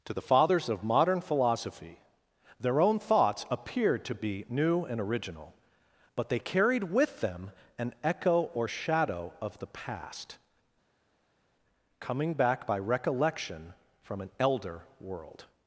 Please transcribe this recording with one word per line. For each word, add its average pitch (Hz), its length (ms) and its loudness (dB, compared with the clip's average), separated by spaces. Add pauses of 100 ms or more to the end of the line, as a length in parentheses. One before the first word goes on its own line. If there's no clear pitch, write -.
To - 80 -6
the - 80 -2
fathers 160 460 4
of 101 160 -2
modern 160 380 4
philosophy, 113 760 0 (600)
their 127 220 2
own 214 180 4
thoughts 139 520 2
appeared 151 540 0
to 120 100 -4
be 104 340 -4
new 160 340 2
and 113 160 -4
original, 98 540 -4 (640)
but 117 140 -2
they 120 100 2
carried 208 460 2
with 226 360 0
them 92 300 -4 (260)
an 120 160 -4 (100)
echo 170 520 2
or 117 120 0
shadow 120 720 -2
of 107 200 -6
the 98 80 -8
past, - 680 -10 (1600)
coming 147 340 -2
back 127 360 2
by 104 100 0
recollection 120 960 -2 (280)
from 98 200 -8
an 95 80 -8 (100)
elder 101 440 -2 (160)
world. 85 460 -12 (200)